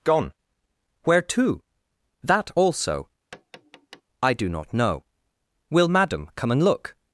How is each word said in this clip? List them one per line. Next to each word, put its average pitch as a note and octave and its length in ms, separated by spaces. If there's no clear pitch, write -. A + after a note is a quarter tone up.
"Gone! D3 300
Where E3+ 180
to?" A3 400
"That G3+ 320
also, D3+ 540
I B2+ 120
do G2 160
not D#2+ 240
know. G#2+ 300
Will E3+ 180
madam E3+ 480
come A#2 140
and C3 120
look?" - 320